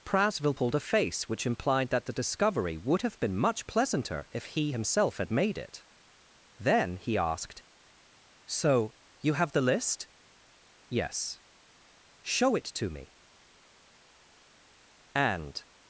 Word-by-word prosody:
Prasville 190 Hz, -9 st, +2 dB
pulled 125 Hz, -1 st, -1 dB
a 150 Hz, -, +3 dB
face 215 Hz, -5 st, +1 dB
which 110 Hz, +3 st, -3 dB
implied 130 Hz, +1 st, +1 dB
that 125 Hz, -, +1 dB
the -, -, -5 dB
discovery 125 Hz, -, 0 dB
would 150 Hz, -, +1 dB
have 240 Hz, -3 st, -3 dB
been 100 Hz, -6 st, -1 dB
much 225 Hz, -, +1 dB
pleasanter 235 Hz, +4 st, -1 dB
if -, -, -8 dB
he 150 Hz, -2 st, 0 dB
himself 110 Hz, -6 st, +1 dB
had -, -, -4 dB
made -, -, +2 dB
it. -, -, -11 dB, 0.7 s
Then 90 Hz, +1 st, +2 dB
he 110 Hz, +2 st, -1 dB
asked: 80 Hz, -4 st, -3 dB, 0.8 s
"So 125 Hz, -7 st, +2 dB, 0.3 s
you 155 Hz, +1 st, +2 dB
have 165 Hz, -1 st, +1 dB
the 135 Hz, -4 st, +4 dB
list?" 220 Hz, +6 st, 0 dB, 0.8 s
"Yes." -, -, -2 dB, 0.8 s
"Show 255 Hz, -2 st, +3 dB
it -, -, -3 dB
to 105 Hz, -5 st, -2 dB
me." 70 Hz, -4 st, -14 dB, 2.0 s
And 95 Hz, -, 0 dB
135 Hz, 130 wpm, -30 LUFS, 110-175 Hz, 2.0 s, the